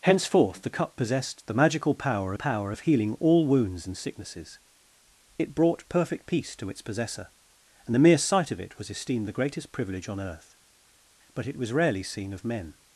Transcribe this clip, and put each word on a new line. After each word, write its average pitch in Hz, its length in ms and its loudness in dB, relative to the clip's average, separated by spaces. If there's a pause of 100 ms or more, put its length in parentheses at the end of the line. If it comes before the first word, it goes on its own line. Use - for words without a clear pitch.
Henceforth 180 600 4
the 120 80 -4
Cup - 240 -6
possessed 127 500 -4
the 110 80 -8
magical 151 400 4
power 98 400 -2
power 104 380 -4
of 110 100 -8
healing 113 380 2
all 165 260 6
wounds 107 400 2
and 92 120 -8
sicknesses. - 640 -12 (800)
It 156 180 -4
brought 165 340 2
perfect 175 380 -2
peace - 300 -4
to 101 120 -8
its - 120 -12
possessor; - 500 -8 (560)
and 117 100 2
the 139 100 6
mere 165 140 8
sight 185 320 0
of 92 80 -6
it 95 180 -12
was - 140 -12
esteemed 110 360 -4
the 107 100 -8
greatest 139 340 -6
privilege 95 360 -8
on 98 140 -8
earth. 90 340 -12 (800)
But 117 140 -6
it 139 100 -8
was 117 160 -4
rarely 135 300 2
seen 98 300 -8
of 92 120 -12
men. 104 300 -6 (200)